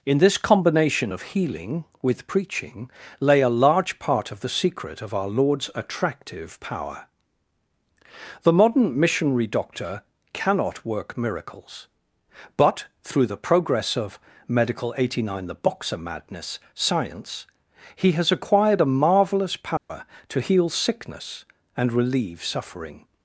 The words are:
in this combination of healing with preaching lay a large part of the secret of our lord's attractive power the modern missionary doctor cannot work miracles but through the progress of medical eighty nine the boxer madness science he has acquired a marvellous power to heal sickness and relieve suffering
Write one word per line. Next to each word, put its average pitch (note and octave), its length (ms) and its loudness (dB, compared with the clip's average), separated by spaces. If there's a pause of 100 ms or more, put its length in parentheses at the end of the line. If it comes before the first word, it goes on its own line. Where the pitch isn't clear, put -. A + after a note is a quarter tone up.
in C#3+ 120 4
this F#3+ 220 4
combination D#3+ 720 2
of - 220 -10
healing C#3+ 500 -4 (180)
with - 280 -2
preaching B2+ 600 -4 (320)
lay C#3+ 200 6
a B2+ 100 4
large C#3+ 480 4
part A#2 320 0
of G#2 120 -12
the B2+ 120 -6
secret - 480 -4
of G#2 100 -8
our G2 140 -2
lord's C3+ 480 0
attractive - 880 -8
power C#2+ 460 -8 (1400)
the E3+ 100 6
modern G3+ 480 4
missionary C#3+ 460 2
doctor G2+ 560 -6 (320)
cannot F3 500 -2
work G#2+ 320 -6
miracles - 720 -8 (680)
but C#3+ 300 2 (160)
through C3 240 0
the G2+ 140 -8
progress D3+ 540 2
of G#2+ 240 -6 (260)
medical A#2+ 520 0
eighty B2 280 0
nine G2 200 -6
the F2 80 -8
boxer - 420 -4
madness E2 640 -12 (140)
science G#2+ 720 -4 (500)
he F#3 160 4
has D#3+ 180 0
acquired G3+ 520 2
a C#3 100 4
marvellous F#3 640 2
power - 480 -8 (240)
to - 140 -2
heal F3+ 260 2
sickness - 760 -6 (280)
and B2 160 0
relieve A#2+ 540 -2
suffering E2 640 -10 (180)